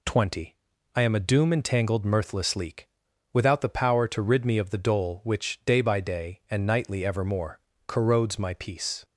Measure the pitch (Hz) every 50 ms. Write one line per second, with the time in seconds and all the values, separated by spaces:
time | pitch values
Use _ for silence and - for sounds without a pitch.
0 | _ - - 123 107 92 - 92 82 - _ _ _ _ _ _ _ _ _ 123
1 | 120 117 110 107 95 - 127 143 156 165 170 156 123 - 131 120 113 107 113 113
2 | 101 101 104 110 104 - - 98 90 - - 98 90 80 - - - _ _ _
3 | _ _ _ _ _ _ - 123 113 135 143 143 - 113 - - 127 123 120 120
4 | 120 110 - - 104 104 127 135 120 123 113 107 101 95 - 101 92 113 107 101
5 | 92 87 87 95 _ 113 107 101 - - - _ _ - 120 127 117 113 104 101
6 | 92 98 90 85 82 87 95 _ _ _ 107 101 101 101 110 - - - 98 98
7 | 90 98 92 98 95 98 101 92 82 78 - _ _ _ _ _ _ - - 123
8 | 113 113 117 117 117 107 - - 98 90 90 _ - - 92 76 - - - -
9 | - _ _